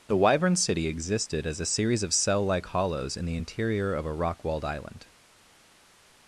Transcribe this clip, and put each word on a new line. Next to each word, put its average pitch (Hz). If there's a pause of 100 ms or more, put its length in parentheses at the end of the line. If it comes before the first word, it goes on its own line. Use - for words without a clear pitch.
The 104
Wyvern 147
city 85
existed 80
as 78
a 82
series 110
of 90
cell 101
like 95
hollows 80
in 87
the 85
interior 98
of 76
a 80
rock 82
walled 80
island. 73 (1200)